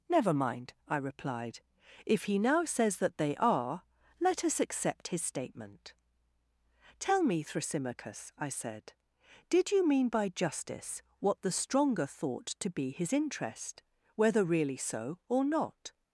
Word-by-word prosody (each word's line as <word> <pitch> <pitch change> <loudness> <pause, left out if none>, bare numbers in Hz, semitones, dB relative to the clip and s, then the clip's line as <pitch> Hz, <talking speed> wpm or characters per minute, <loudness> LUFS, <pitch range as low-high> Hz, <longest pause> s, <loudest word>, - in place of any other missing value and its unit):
Never 325 - +5
mind, 125 -3 -2
I - - 0
replied, 135 -4 -6 0.5
if 220 -1 +2
he 200 -1 +1
now 300 +10 +4
says 230 - +2
that 180 - -1
they 150 -2 0
are, 235 +1 +2 0.4
let 365 0 +2
us 325 -3 +2
accept - - -1
his 175 -2 -2
statement. 115 - -7 1.1
Tell 390 -1 +3
me, 170 - +2
Thrasymachus, 135 - -5
I 150 -2 -4
said, 115 -4 -7 0.5
did 360 +4 +4
you 385 -3 +5
mean 270 -4 +5
by 220 -3 +1
justice 185 - -4 0.2
what 200 +1 +1
the 190 - -1
stronger 260 - +2
thought 140 -3 -6
to 205 - -2
be 145 -7 -3
his 175 - -3
interest, 295 0 -3 0.3
whether 220 -1 +5
really 160 -6 +1
so 135 +8 -5
or 255 +2 +3
not? 305 +2 -2
180 Hz, 145 wpm, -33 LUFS, -, 1.1 s, Never